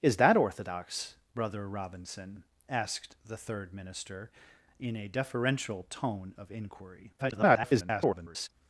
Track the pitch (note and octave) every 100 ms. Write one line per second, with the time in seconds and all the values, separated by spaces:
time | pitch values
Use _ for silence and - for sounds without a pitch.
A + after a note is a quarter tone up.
0 | D#3 F#2+ C3+ A3+ A2 - F#2 F2+ - -
1 | - - _ - A2 G#2 G2+ G2+ F#2+ F2+
2 | F2+ - F#2+ G2+ - _ - B2+ G#2+ -
3 | - - - A2 - G#2+ F#2+ G2 F#2 F#2+
4 | - F#2+ G#2+ _ - _ _ _ B2 A2
5 | G2+ B2+ C3+ B2 B2+ C3+ - G2 - -
6 | B2+ G2+ F#2 G2+ G2+ G2+ G#2 - F#2 F2+
7 | G#2 _ C3+ A2+ - B2 - A#2+ - G#2
8 | A#2+ F#2 E2 E2 - _